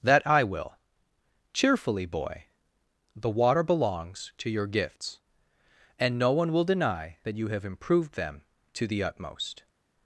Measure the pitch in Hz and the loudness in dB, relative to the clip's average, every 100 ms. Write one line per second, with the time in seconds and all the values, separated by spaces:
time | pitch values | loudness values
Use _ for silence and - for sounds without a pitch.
0 | 123 143 143 151 113 82 - _ _ _ | 6 4 6 2 2 -4 -8 _ _ _
1 | _ _ _ _ _ - 269 269 - 98 | _ _ _ _ _ 0 2 2 0 -4
2 | 90 82 69 - - _ _ _ _ _ | -4 -6 -8 -10 -18 _ _ _ _ _
3 | _ - 117 107 120 151 165 170 113 87 | _ -6 -2 2 4 4 2 2 2 -2
4 | 85 101 - _ 120 107 101 104 85 _ | -8 -14 -16 _ -4 -4 0 -2 -2 _
5 | - - _ _ _ _ _ _ _ - | -14 -14 _ _ _ _ _ _ _ -2
6 | 127 123 123 147 170 160 175 190 139 85 | -2 2 2 2 2 0 2 2 0 -2
7 | 80 - 110 107 110 107 98 92 - 175 | -8 -10 -8 -4 -4 -4 -6 -10 2 2
8 | 156 - 80 76 _ _ _ - 113 104 | 2 -6 -6 -8 _ _ _ -4 -2 0
9 | 90 - 78 - - - _ _ _ _ | -2 -4 -12 -8 -12 -12 _ _ _ _